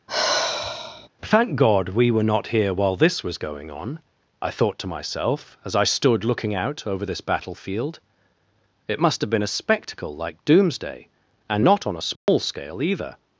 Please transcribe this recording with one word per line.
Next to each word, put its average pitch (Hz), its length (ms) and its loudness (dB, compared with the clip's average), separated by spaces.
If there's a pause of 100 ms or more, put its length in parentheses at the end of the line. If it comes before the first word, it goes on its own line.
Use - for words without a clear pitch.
(1200)
Thank 214 340 2
God 101 340 4
we 120 200 4
were 110 140 4
not 107 240 2
here 101 260 2
while 95 220 2
this 165 280 2
was 87 140 -6
going 76 320 -8
on, 92 300 -10 (420)
I 82 80 -4
thought 104 300 0
to 98 80 -8
myself, 85 760 -6
as 101 120 -4
I 101 80 6
stood 113 400 2
looking 113 300 -2
out 110 320 -4
over 98 200 -4
this 90 140 -6
battlefield; 98 800 -4 (880)
it 104 120 -4
must - 220 2
have 107 80 -4
been 107 120 2
a 104 60 -2
spectacle - 680 -4
like 82 300 -8
doomsday, 147 600 2 (400)
and 107 180 2
not 202 220 4
on 92 100 -4
a 82 60 -10
small - 380 0
scale 78 440 -6
either. 127 340 -4 (240)